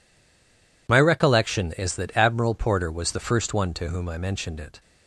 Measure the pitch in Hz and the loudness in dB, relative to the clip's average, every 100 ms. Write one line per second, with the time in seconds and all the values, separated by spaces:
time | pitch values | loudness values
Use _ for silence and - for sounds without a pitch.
0 | _ _ _ _ _ _ _ _ - 120 | _ _ _ _ _ _ _ _ 2 4
1 | 156 156 151 117 110 - 87 - 92 - | 6 4 4 4 2 -4 -4 -4 -6 -4
2 | 90 117 113 117 117 110 117 98 87 82 | -4 2 2 2 -2 0 0 0 -2 -4
3 | 85 92 - 120 - 104 95 82 85 87 | -6 -6 -2 -2 0 -2 -2 -4 -6 -4
4 | 87 82 92 98 - 78 67 - _ _ | -6 -6 -4 -6 -6 -10 -12 -18 _ _